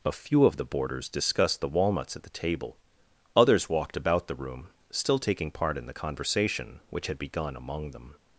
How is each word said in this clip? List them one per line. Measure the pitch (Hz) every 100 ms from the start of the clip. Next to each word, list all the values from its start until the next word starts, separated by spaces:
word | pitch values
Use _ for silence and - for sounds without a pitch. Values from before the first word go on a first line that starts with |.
A | 76
few | - - 147
of | 131 73
the |
boarders | 65 71 65 65 -
discussed | 73 - - 87 -
the | 80
walnuts | 80 98 92 -
at | -
the | -
table, | - 85 80 - - _ _ _ _ _
others | - 123 101 -
walked | 80 73
about | - 80 87 -
the |
room, | 64 65 64 87 _ _
still | - - 139
taking | 123 98 78
part | - 80 73
in |
the | 60
conversation | - 78 71 71 - 107 - 64 - _
which | 82 -
had | 71
begun | 73 82 76 64
among | 64 76 76
them. | 60 65 - _